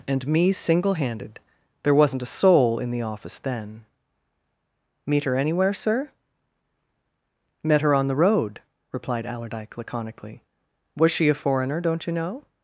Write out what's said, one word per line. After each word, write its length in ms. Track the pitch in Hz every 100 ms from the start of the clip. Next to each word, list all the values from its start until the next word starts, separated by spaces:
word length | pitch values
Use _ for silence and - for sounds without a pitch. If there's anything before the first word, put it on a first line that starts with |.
| -
and 200 | 135 127
me 240 | 160 180
single 440 | 190 - 170 196
handed 460 | 175 131 110 107 110 _ _ _ _
there 120 | 143
wasn't 280 | 143 143 131
a 40 | 123
soul 520 | - 190 170 120 117
in 120 | 120
the 120 | 120
office 360 | 113 107 - -
then. 480 | 135 120 104 110 110 _ _ _ _ _ _ _ _ _ _ _ -
Meet 180 | 147
her 120 | 143 127
anywhere, 380 | 147 175 190
sir?" 360 | 202 220 233 294 _ _ _ _ _ _ _ _ _ _ _ _ _ _ _
"Met 180 | 156 151
her 120 | 151
on 140 | 143 135
the 80 | 135
road," 460 | 180 214 107 104 _ _ _
replied 340 | 131 - 117 117
Allerdyke 520 | 120 113 113 107 -
laconically. 640 | 117 117 110 - 107 120 _ _ _ _ _ -
"Was 160 | 160
she 160 | - 151
a 60 |
foreigner, 460 | 143 143 131 131 156
don't 260 | 170 165 -
you 60 |
know?" 320 | 170 165 262 _ _